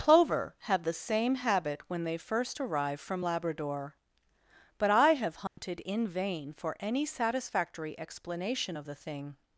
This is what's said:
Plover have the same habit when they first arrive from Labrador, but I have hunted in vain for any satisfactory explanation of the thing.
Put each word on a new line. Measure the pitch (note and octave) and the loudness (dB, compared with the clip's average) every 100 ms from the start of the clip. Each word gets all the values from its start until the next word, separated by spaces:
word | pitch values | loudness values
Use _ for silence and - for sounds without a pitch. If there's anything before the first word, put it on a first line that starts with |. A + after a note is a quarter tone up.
Plover | - E4 D4 D3+ G2 _ | 10 8 8 2 -2 _
have | - F#3 | 0 0
the | E3 E3 | 0 -4
same | - A3 A#3+ | -2 0 2
habit | C4 B3+ F#3+ D#3 D3 - | 0 2 2 0 -6 -4
when | F3 | -4
they | E3 E3 | -2 -4
first | - A3 B3 - | -2 -2 -2 -4
arrive | B3+ D3+ C#3+ C#3+ | -2 0 0 -4
from | - F#3 | -6 -4
Labrador, | F3 E3+ E3+ D#3 D3 C#3+ C#3+ _ _ _ _ _ _ - - _ | -2 -2 -2 -4 -4 -4 -6 _ _ _ _ _ _ -20 -20 _
but | G3+ | 4
I | G#3 D4+ | 6 6
have | D4 G3 - | 6 0 -4
hunted | G3 - - F3 | -10 -8 -8 -6
in | - G#3 A3 | -4 -2 -2
vain | E3+ G3 E3+ C#3+ | -2 -2 -4 -6
for | D3+ E3 - | -6 -6 -4
any | G3+ B3+ | -2 -2
satisfactory | D4 - A#3 B3 - G3 E3+ - D#3 - | -2 -2 0 0 -2 -2 -2 -6 -8 -8
explanation | D#3+ - - F3 F#3+ B3+ - | -12 -12 -8 -4 -2 -4 -4
of | D#3+ D3 | -6 -8
the | C#3+ | -10
thing. | - C#3+ C#3+ C#3 _ | -8 -8 -10 -14 _